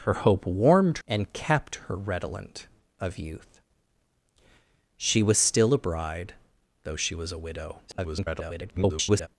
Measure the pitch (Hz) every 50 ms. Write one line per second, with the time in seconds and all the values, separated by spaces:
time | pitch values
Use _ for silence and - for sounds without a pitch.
0 | - 127 117 - - 117 98 95 - 95 90 95 110 143 175 190 196 180 151 -
1 | - - 113 104 101 - - - - - 156 139 - - - - - - 98 95
2 | 101 101 90 87 - 73 95 98 95 87 _ - - _ _ _ _ _ _ _
3 | - 92 87 - - 80 80 - - _ _ _ _ _ _ _ _ _ _ _
4 | _ _ _ _ _ _ _ _ _ _ _ _ _ _ _ _ _ _ _ _
5 | - - - 113 107 104 104 - - - - 113 110 113 139 127 - 90 82 82
6 | 80 78 80 85 90 95 - - _ _ _ _ _ _ _ _ _ 78 76 76
7 | - - - 85 82 87 90 82 82 82 80 80 80 80 - - _ - - -
8 | 92 82 78 87 98 - 82 - 80 82 85 82 87 - - 92 98 95 78 -
9 | - - 104 95 82 - _